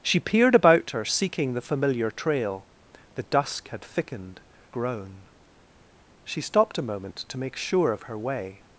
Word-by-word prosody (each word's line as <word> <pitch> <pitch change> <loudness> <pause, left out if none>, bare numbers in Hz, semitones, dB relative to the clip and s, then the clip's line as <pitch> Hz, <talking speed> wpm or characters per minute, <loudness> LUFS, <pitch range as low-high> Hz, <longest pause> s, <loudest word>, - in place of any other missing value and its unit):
She 180 - +3
peered 240 +7 +5
about 165 -9 +7
her, 115 -6 -4
seeking 155 - 0
the 125 - -4
familiar 135 -5 -1
trail. 105 -10 -3 0.5
The - - -6
dusk - - -1
had - - -11
thickened 95 -1 -8 0.3
grown. 100 -6 -7 1.0
She - - -6
stopped 215 +1 +2
a 120 - -5
moment 100 -2 -8
to 130 - -9
make 130 0 -7
sure 180 -4 +1
of - - -7
her 115 -4 -10
way. 105 -5 -7
125 Hz, 155 wpm, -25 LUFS, 100-160 Hz, 1.0 s, about